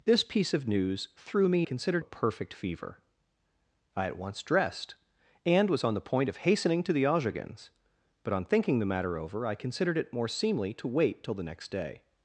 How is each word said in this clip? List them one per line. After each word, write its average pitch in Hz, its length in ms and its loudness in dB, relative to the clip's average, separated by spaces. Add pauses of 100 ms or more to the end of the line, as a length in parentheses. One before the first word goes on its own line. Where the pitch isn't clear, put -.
This 220 180 6
piece - 300 0
of 143 140 0
news 98 480 0
threw 196 320 2
me 175 200 4
considered 165 440 -2
a 160 60 -2
perfect - 500 -2
fever. - 460 -8 (960)
I 95 100 -2
at 87 100 -4
once 98 260 -8
dressed, - 520 -2 (500)
and 185 240 6
was 156 160 0
on 113 100 2
the 101 60 0
point 131 280 0
of 101 100 -8
hastening 175 460 2
to - 80 -2
the 139 120 2
Ozhogins', 139 680 -2 (520)
but 107 100 -2
on 95 120 0
thinking 208 340 2
the 107 80 2
matter 92 320 0
over 98 280 -6
I 107 80 -2
considered 160 440 -4
it - 140 -6
more 120 160 -2
seemly 117 460 -2
to - 140 -8
wait 127 360 0
till 113 100 -6
the 95 80 -6
next 82 280 -10
day. 87 320 -8 (220)